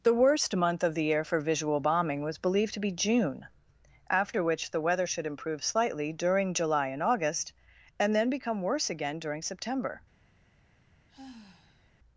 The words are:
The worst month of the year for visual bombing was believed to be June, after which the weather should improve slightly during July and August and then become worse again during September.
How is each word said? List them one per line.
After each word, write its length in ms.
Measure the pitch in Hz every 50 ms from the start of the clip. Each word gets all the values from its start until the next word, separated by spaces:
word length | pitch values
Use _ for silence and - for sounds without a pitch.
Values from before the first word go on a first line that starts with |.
| -
The 140 | 233 233
worst 380 | 233 254 269 302 302 - - -
month 280 | 185 170 170 175 170 -
of 120 | 170 156
the 80 | 160 156
year 200 | 151 156 151
for 180 | 156 - 175 160
visual 380 | 143 156 160 147 160 151 151 147
bombing 440 | 139 151 160 175 175 156 143 143
was 160 | 147 151 160 -
believed 340 | - 180 185 202 214 208
to 80 | - 208
be 100 | 202 202
June, 560 | 180 165 - 202 233 247 202 143 131 62 - - - _ _ _ _ _ _ - - - _ _
after 340 | - 185 202 - - -
which 280 | 170 165 165 156 - -
the 100 | - 165
weather 260 | 151 170 180 180 180
should 200 | 165 - 175 151
improve 360 | 151 147 135 - 160 156 143
slightly 480 | - - - 220 233 233 - 151 147 151 160
during 400 | 156 175 175 190 196 196 185 175
July 320 | 175 170 156 156 147 139
and 160 | 135 135 139
August 500 | 165 214 247 208 160 151 170 - - - _ _ _ - - - - - _ -
and 160 | 208 208 214
then 160 | 214 226 254
become 320 | 254 254 - 233 226 202
worse 260 | 180 185 262 302 - -
again 300 | 175 147 151 143 151 165
during 240 | 160 151 147 156
September. 580 | 160 - 190 - - 220 262 269 196 120 76 - - _ _ _ _ _ _ _ _ _ _ _ _ _ _ _ _ _ _ _ _ _ _ - 269 262 247 226 208 196 180 170 - _ _ _ _ _ _ _ - _ _